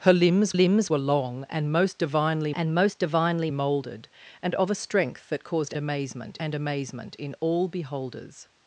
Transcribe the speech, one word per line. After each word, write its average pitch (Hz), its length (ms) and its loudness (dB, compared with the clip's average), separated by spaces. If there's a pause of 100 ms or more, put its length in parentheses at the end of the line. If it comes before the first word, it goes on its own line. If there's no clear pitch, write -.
Her 185 120 8
limbs 180 420 4
limbs 185 400 4
were 147 100 2
long, 135 500 -2
and 151 220 -2
most 180 280 0
divinely 156 540 0
and 160 200 -2
most 185 260 2
divinely 165 500 2
moulded, 139 600 -2 (340)
and 180 120 -2
of 185 140 2
a 208 60 0
strength - 540 -2
that - 160 -4
caused 160 320 -2
amazement 143 640 -6
and 156 160 -4
amazement 143 640 -6
in 143 220 -10
all 170 300 0
beholders. 135 800 -10 (180)